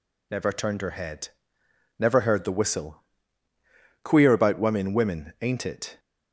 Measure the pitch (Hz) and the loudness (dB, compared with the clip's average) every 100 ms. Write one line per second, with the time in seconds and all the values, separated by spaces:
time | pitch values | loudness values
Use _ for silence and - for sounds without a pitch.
0 | _ _ _ 101 101 98 107 101 95 90 | _ _ _ -4 -4 -2 -4 -4 -6 -8
1 | 82 76 - _ _ _ _ _ _ _ | -10 -10 -16 _ _ _ _ _ _ _
2 | 117 127 113 104 98 95 104 - 76 78 | 2 4 2 0 -2 -2 -2 -4 -10 -18
3 | _ _ _ _ _ _ _ _ _ _ | _ _ _ _ _ _ _ _ _ _
4 | - 156 143 110 107 95 107 107 95 104 | 2 6 6 6 4 2 0 0 -2 0
5 | 110 82 76 - 117 127 92 69 - - | -2 -4 -10 -10 -6 -6 -8 -10 -16 -18
6 | _ _ _ | _ _ _